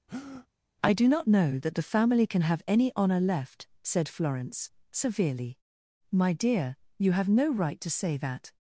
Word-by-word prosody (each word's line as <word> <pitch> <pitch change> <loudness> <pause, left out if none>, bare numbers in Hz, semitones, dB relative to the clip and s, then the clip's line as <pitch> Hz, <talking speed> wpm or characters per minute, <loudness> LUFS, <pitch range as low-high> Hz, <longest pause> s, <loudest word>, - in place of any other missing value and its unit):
"I 205 +1 +5
do 240 +5 +4
not 310 +2 +2
know 170 -11 +4
that 160 +4 -4
the 165 - -1
family 225 +6 +3
can 190 -5 0
have 165 +1 0
any 240 +7 +3
honor 190 -2 +2
left," 180 -8 -3 0.2
said 170 -5 0
Florence, 135 -7 -5 0.2
severely. 140 - -2 0.5
"My 185 -2 +2
dear, 170 - -1 0.2
you 195 -2 +2
have 195 +2 0
no 265 +9 +4
right 180 - -2
to 170 - -6
say 160 0 -1
that. 130 -2 -7
185 Hz, 165 wpm, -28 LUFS, 150-215 Hz, 0.5 s, I